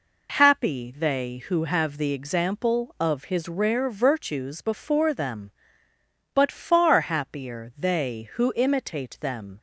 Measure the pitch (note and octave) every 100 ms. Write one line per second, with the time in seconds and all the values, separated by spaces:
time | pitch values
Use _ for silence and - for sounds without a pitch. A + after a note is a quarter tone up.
0 | _ _ - - C#4+ C#4+ G3+ C3 A#2+ C#3
1 | D#3 C3+ B2 B2 - F3 D#3 E3+ D#3 D3
2 | D3 C#3 C#3 F3 F3 G#3 A#3 A#3 A#3+ _
3 | E3 C#3+ - F3+ E3 E3+ G#3 A#3 C4 G3
4 | B3 D4+ - C#3+ C3 D3+ - G#3+ - D4+
5 | D#4+ B3+ C#3 D#3 G3+ _ _ _ _ _
6 | _ _ _ - C#4 - - E4+ F4 G3
7 | - D#3+ C3+ D3 C3 A#2 A#2 C#3+ F3+ F3
8 | C3+ A2+ G#2+ - B3 A3 C4 C#4 - D3+
9 | C3 - C#3+ A#2+ G2+ F#2+